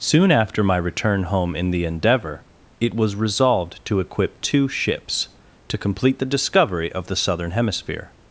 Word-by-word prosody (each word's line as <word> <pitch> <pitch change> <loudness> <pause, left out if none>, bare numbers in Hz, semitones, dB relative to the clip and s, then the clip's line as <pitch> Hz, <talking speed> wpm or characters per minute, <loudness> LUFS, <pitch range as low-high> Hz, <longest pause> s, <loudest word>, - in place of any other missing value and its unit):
Soon 175 +4 +5
after 110 - +3
my 95 -2 +3
return 95 +3 -1
home 90 -2 -1
in 90 +3 -1
the 90 -1 -1
Endeavour, 80 - 0 0.4
it 120 -1 -1
was 110 -3 0
resolved 105 -4 +1
to 105 -3 0
equip 95 - -3
two 140 -1 +2
ships, - - -2 0.4
to - - -3
complete 130 +7 0
the - - 0
discovery 135 - +2
of 95 0 -8
the 95 - -4
Southern 85 -2 0
Hemisphere. 110 +1 -3
100 Hz, 165 wpm, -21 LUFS, 90-120 Hz, 0.4 s, Soon